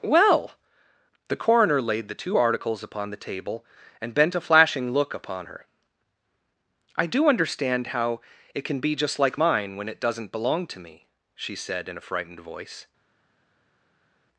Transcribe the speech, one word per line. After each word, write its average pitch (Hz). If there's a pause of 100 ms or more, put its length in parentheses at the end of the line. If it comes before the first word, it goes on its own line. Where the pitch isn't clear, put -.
"Well?" 330 (720)
The 139
coroner 196
laid 113
the 101
two 196
articles 117
upon 104
the 101
table 101 (360)
and 117
bent 151
a 175
flashing 156
look 139
upon 92
her. 82 (1300)
"I 170
do 269
understand 135
how 120 (340)
it 139
can 139
be 151
just 143
like 135
mine 113
when 101
it 107
doesn't 113
belong 139
to -
me," 82 (280)
she -
said 90
in 87
a 85
frightened 87
voice. 85 (1500)